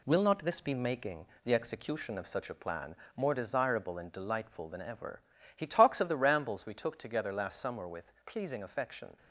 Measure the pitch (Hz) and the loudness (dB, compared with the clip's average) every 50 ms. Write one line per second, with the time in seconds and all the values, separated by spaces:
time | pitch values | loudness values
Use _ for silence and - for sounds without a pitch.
0 | _ 131 151 185 202 202 202 196 156 170 170 - - 147 139 123 123 123 127 123 | _ 4 4 6 6 4 4 4 0 -4 -4 -2 -4 -2 -2 0 0 -2 -2 -2
1 | - 101 90 78 78 - - - _ 120 120 113 113 - - 113 - - 151 151 | -4 -8 -8 -8 -12 -16 -20 -10 _ 4 4 4 4 -2 -8 -6 -4 -6 -4 -4
2 | - - 107 95 87 - - 98 - - 85 _ - 92 85 80 71 71 82 - | -4 -6 -6 -6 -6 -4 -6 -6 -4 -4 -12 _ -4 -4 -4 -4 -4 -8 -12 -16
3 | - - _ - 131 143 147 127 120 107 - 131 127 131 120 107 92 92 87 87 | -18 -16 _ 0 0 2 2 0 -2 0 2 2 4 4 2 0 0 -4 -6 -6
4 | 87 87 - 95 95 101 110 - 90 - - - 82 82 87 90 90 104 117 - | -8 -8 -8 -8 -4 -2 -4 -4 -4 -8 -10 -10 -10 -8 -8 -8 -8 -8 -10 -8
5 | - - - - _ _ _ _ - - - - 160 147 - - 226 254 - - | -10 -10 -10 -12 _ _ _ _ -20 -20 -10 -10 -8 0 8 8 8 8 8 2
6 | 190 170 160 135 131 139 151 151 143 120 104 95 - 113 104 - - 160 - - | 0 2 2 4 6 6 6 4 2 -2 -4 -4 -6 -10 -12 -4 -4 -6 -6 -4
7 | - 113 117 110 101 101 98 101 101 95 - - - 127 123 110 92 87 85 85 | -10 -2 -2 0 0 0 -2 -2 -2 -2 -4 -6 -6 -6 -4 -4 -8 -8 -8 -10
8 | - - _ _ _ - - 226 202 165 131 107 98 92 - 143 127 - - - | -12 -14 _ _ _ -10 -6 -6 -6 -4 -6 -8 -8 -6 -4 -4 -4 -4 -8 -14
9 | - - - _ - - | -14 -14 -16 _ -20 -20